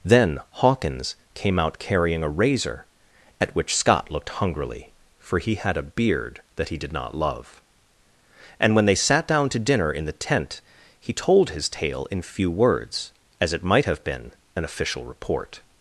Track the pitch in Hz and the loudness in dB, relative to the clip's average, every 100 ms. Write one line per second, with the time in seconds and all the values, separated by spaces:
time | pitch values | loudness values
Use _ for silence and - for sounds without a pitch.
0 | 87 120 98 69 - - 127 135 76 65 | 6 6 6 0 -10 2 2 2 -4 -6
1 | - - _ - 101 90 78 - - 95 | -10 -12 _ -4 0 2 0 -4 -2 0
2 | 85 82 76 76 123 131 - - - _ | 2 0 -2 0 2 2 -4 -8 -16 _
3 | _ _ _ _ - - - - - 87 | _ _ _ _ -2 -2 -2 0 2 2
4 | - 76 - - 95 73 64 58 - _ | 0 -8 -8 -4 -2 -2 -6 -10 -16 _
5 | _ _ - - 113 107 101 80 73 - | _ _ -2 -2 0 -2 -2 -4 -4 -2
6 | 117 76 58 - _ - 80 78 73 78 | 0 0 -4 -14 _ -8 -6 -6 -6 -8
7 | 62 71 78 65 64 - _ _ _ _ | -8 -4 -4 -4 -14 -20 _ _ _ _
8 | _ _ _ _ - - 110 110 101 95 | _ _ _ _ -20 0 4 6 6 4
9 | - 143 - 151 139 120 110 131 78 73 | 2 0 2 0 2 0 0 2 0 -2
10 | 76 - - 135 71 - _ - - _ | -6 -8 -2 -2 -2 -12 _ -20 -20 _
11 | - - - 196 180 80 - - 76 65 | -8 -4 4 4 4 -2 -8 -4 -4 -4
12 | 67 95 - - 92 85 120 69 55 - | -6 -6 -6 -2 0 4 2 2 -4 -10
13 | - _ _ _ 87 82 90 113 123 - | -10 _ _ _ -2 -2 2 2 2 -2
14 | - 65 58 - _ - 80 - 80 65 | -4 -8 -12 -20 _ -8 -6 -4 -6 -6
15 | 62 - - 76 50 - _ _ | -10 -12 -4 -4 -4 -16 _ _